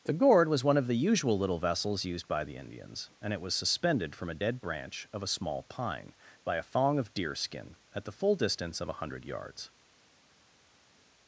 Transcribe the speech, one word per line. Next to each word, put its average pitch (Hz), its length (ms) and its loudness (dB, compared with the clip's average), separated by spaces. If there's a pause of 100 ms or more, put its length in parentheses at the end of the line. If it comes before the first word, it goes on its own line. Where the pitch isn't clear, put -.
The 147 80 2
gourd 180 360 8
was 139 140 2
one 143 140 6
of 131 100 2
the 120 100 2
usual 147 400 4
little 92 220 2
vessels 90 460 0
used 87 220 -4
by 76 160 -2
the 73 120 -8
Indians, 58 560 -14 (100)
and 107 120 -4
it 87 80 -4
was 90 120 -4
suspended 113 640 0
from 85 160 -6
a 80 100 -6
dead 120 220 0
branch 76 500 -8
of 101 120 -6
a 95 120 -4
small 73 280 -4
pine, 69 520 -8 (300)
by 87 100 -2
a 80 80 -2
thong 139 360 2
of 117 140 -6
deerskin, 76 640 -6 (180)
at 98 120 -6
the 101 80 -10
full 196 240 2
distance 90 420 -2
of 87 80 -4
a 80 160 -6
hundred 65 220 -8
yards. 58 460 -10 (1600)